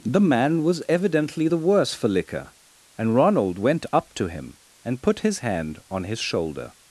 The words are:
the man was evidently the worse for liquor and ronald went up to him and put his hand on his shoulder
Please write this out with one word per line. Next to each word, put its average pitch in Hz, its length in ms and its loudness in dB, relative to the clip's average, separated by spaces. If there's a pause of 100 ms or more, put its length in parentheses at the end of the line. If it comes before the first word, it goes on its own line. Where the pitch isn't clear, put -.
the 135 180 2
man 151 420 4
was 165 260 0
evidently 160 580 0
the 165 120 2
worse 165 340 2
for - 160 -2
liquor 90 440 -2 (440)
and 113 180 0
ronald 127 440 2
went 135 340 0
up - 220 0
to 98 140 -2
him 76 280 -12 (260)
and 127 200 -6
put 208 180 0
his 214 200 -2
hand 82 420 -4 (100)
on 92 140 -4
his 104 160 -6
shoulder 76 540 -4 (180)